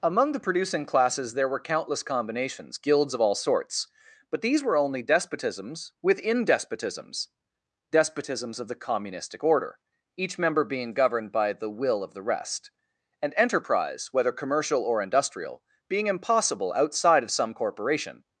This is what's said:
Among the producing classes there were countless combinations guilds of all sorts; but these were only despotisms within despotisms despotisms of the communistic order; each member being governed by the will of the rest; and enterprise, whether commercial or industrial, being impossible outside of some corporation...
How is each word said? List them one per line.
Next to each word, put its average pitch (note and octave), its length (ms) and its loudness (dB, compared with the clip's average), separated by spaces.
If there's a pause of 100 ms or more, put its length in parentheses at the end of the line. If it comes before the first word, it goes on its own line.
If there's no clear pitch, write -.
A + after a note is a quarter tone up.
Among A3 280 4
the C#4+ 80 -4
producing F3+ 480 -2
classes B2+ 480 2
there C3 140 2
were C3 100 -2
countless D#3 420 -2
combinations A#2+ 800 -4
guilds C#3+ 340 4
of A#2 80 0
all G#2 140 6
sorts; - 520 0 (440)
but D#3 100 -2
these C#4 220 2
were A3+ 120 2
only C#3 280 2
despotisms C3+ 960 -2
within G#3+ 420 2
despotisms A#2 840 -2 (640)
despotisms C3+ 680 0
of A#2 80 -8
the A#2+ 60 -8
communistic G2+ 680 -6
order; D3 340 2 (400)
each F#3 220 -6
member D#3 240 2
being A#2+ 320 -4
governed A#2 360 2
by G#2 220 2
the A2 160 -6
will G#2+ 320 0
of F#2 140 -10
the G2 80 -10
rest; - 480 -4 (500)
and D3 160 -4
enterprise, G#2 760 0
whether B2+ 200 2
commercial D3 500 -2
or A2 220 0
industrial, F#2+ 580 -2 (260)
being G#3 200 -2
impossible G3 680 0
outside D#3 480 4
of A2+ 80 -8
some A2+ 240 -2
corporation... G#2+ 680 -4 (160)